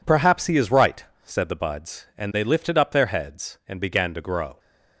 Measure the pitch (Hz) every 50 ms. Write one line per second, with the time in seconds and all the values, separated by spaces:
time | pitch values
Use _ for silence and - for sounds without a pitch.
0 | _ - 156 156 143 190 226 - - - 165 147 120 95 123 135 123 82 - -
1 | - _ _ _ _ - - 101 92 80 87 76 82 78 76 73 80 - - -
2 | - _ _ - 104 101 101 104 104 110 151 165 - - 170 165 143 - - 143
3 | 131 98 101 85 76 71 71 73 - - - _ _ - 95 90 95 95 90 98
4 | 90 87 80 82 80 95 90 87 80 69 65 _ _ _ _ _ _ _ _ _